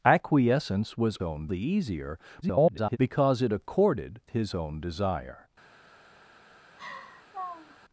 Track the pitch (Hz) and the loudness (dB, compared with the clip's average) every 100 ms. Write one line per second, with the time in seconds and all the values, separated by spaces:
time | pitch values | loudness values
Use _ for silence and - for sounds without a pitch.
0 | 123 165 - 147 120 135 - 98 107 - | 6 4 4 4 4 2 0 -2 -2 -2
1 | 113 101 87 78 78 90 123 208 139 80 | -2 0 -6 -6 -6 -4 -2 -2 -2 -6
2 | 69 80 - - - 95 156 101 107 120 | -8 -12 -16 -8 -2 4 4 2 -2 2
3 | 127 - 139 123 123 104 - - 202 139 | 0 4 2 4 0 0 -2 2 4 2
4 | 65 64 _ 117 107 90 78 78 85 85 | -6 -14 _ -4 -2 -4 -6 -6 -8 -2
5 | 98 85 64 - _ _ - - - - | -2 -2 -6 -18 _ _ -20 -20 -20 -20
6 | - - - - - - - - 1017 - | -20 -20 -20 -20 -20 -20 -20 -20 -16 -16
7 | - - - 392 359 339 302 277 - | -18 -20 -18 -12 -12 -12 -20 -20 -20